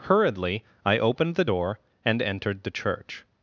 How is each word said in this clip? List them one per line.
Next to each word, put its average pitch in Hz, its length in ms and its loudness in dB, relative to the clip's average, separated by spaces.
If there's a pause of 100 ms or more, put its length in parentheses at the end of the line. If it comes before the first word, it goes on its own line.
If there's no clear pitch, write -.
Hurriedly 110 600 0 (220)
I 101 120 4
opened 127 380 2
the 180 100 2
door 95 360 0 (260)
and 117 160 2
entered 98 420 -2
the - 80 -4
church. - 540 -6 (180)